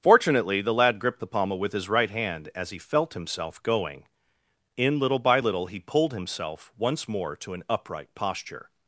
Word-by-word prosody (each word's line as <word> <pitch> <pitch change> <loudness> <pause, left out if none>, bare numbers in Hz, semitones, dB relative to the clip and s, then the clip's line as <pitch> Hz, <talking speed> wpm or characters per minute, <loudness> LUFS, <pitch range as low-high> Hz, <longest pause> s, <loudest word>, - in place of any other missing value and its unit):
Fortunately, 100 0 +7
the 115 +3 +1
lad 120 -2 +5
gripped 125 0 -1
the - - -8
pommel 95 -1 -1
with 100 - -2
his 100 -3 -3
right 110 +1 +4
hand 100 -7 -4
as 90 -1 -6
he 95 - -10
felt 150 - 0
himself 80 -2 -6
going, 115 -1 -2 0.7
in 135 +4 +2
little 135 0 +2
by 125 +1 +6
little 100 -8 0
he 100 +2 -10
pulled 155 - +1
himself 90 -4 -7
once - - -1
more - - -4
to 95 - -10
an 90 -1 -9
upright - - -5
posture. - - -6
105 Hz, 190 wpm, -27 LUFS, 90-125 Hz, 0.7 s, Fortunately